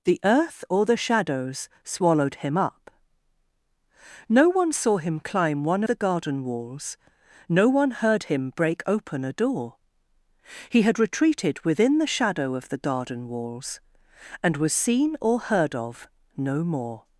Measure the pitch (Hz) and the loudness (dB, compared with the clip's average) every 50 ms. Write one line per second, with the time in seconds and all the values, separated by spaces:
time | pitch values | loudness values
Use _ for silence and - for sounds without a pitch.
0 | _ 180 180 - - 196 226 285 339 330 - - - _ 180 196 214 233 233 226 | _ 0 0 2 4 4 4 4 2 0 -6 -16 -6 _ 0 0 2 2 2 0
1 | - - 233 220 190 160 139 131 127 131 135 - - - _ _ _ - - - | 0 0 0 0 0 0 -2 -2 -2 -6 -8 -10 -12 -14 _ _ _ -12 -4 2
2 | 180 170 165 151 139 139 - - - 143 147 185 185 - _ _ _ - _ _ | 2 4 4 4 2 0 -2 -4 -4 -2 0 0 0 -2 _ _ _ -20 _ _
3 | _ _ _ _ _ _ _ _ _ _ _ _ _ _ _ _ _ _ _ _ | _ _ _ _ _ _ _ _ _ _ _ _ _ _ _ _ _ _ _ _
4 | - - - - - - 220 254 302 349 370 381 359 330 294 - - 233 208 180 | -20 -20 -20 -20 -2 4 6 6 6 6 4 2 0 0 -2 0 0 0 0 0
5 | 147 175 160 156 _ - - 196 175 156 147 143 147 160 180 196 214 220 240 _ | 0 -4 -4 -4 _ -4 0 0 0 2 0 0 0 0 0 0 0 -2 -2 _
6 | 214 190 180 170 - 151 139 139 131 127 120 117 117 117 131 147 - - - _ | 0 0 0 -2 -2 -4 -6 -4 -4 -6 -6 -6 -8 -10 -14 -12 -12 -14 -14 _
7 | _ _ _ _ _ _ - - - - 170 180 208 254 262 277 285 269 233 - | _ _ _ _ _ _ -20 -20 -6 0 2 4 4 4 4 4 2 0 -2 0
8 | 226 220 220 196 - - 156 135 131 131 - - 165 156 170 - - - 202 220 | 0 0 0 0 0 -2 -2 -2 -2 -6 -2 0 0 0 0 -4 -2 -2 -2 -2
9 | _ - 160 135 131 131 175 - 220 269 262 147 120 117 - _ _ _ _ _ | _ -6 -6 -6 -6 -6 -2 -2 -2 0 0 -4 -6 -8 -12 _ _ _ _ _
10 | _ _ _ _ _ _ _ _ _ - - - - - - 240 190 226 214 - | _ _ _ _ _ _ _ _ _ -20 -20 -20 -12 2 4 4 4 4 4 2
11 | 226 - - - 311 320 302 - - 156 135 - - 160 156 - 214 262 294 311 | 0 0 2 2 2 2 2 2 -2 -4 -4 -2 -2 -2 2 4 4 4 4 2
12 | 320 285 - - 254 208 185 156 139 131 131 127 - - 139 135 - 147 131 127 | 2 0 0 -2 0 -2 0 -2 -4 -4 -4 -6 -6 -8 -10 -6 -4 -4 -4 -4
13 | 123 - 127 120 123 117 120 120 117 117 117 120 131 - - - _ _ _ _ | -4 -6 -10 -10 -10 -10 -8 -8 -8 -8 -10 -12 -12 -12 -14 -14 _ _ _ _
14 | _ _ _ - - - - - - 175 156 143 156 156 - - - 247 240 247 | _ _ _ -20 -20 -20 -10 -2 -2 -2 0 2 0 0 0 0 0 0 2 2
15 | 294 311 311 - - 220 233 240 - - 220 190 156 143 139 123 113 117 117 - | 2 0 -2 -2 0 0 0 0 0 0 2 2 2 0 -2 -6 -6 -6 -10 -14
16 | - _ _ _ _ _ _ - 135 135 139 151 170 175 160 135 120 117 113 110 | -20 _ _ _ _ _ _ -6 -4 -2 -2 -2 -2 -2 -4 -4 -6 -8 -10 -12
17 | _ _ _ | _ _ _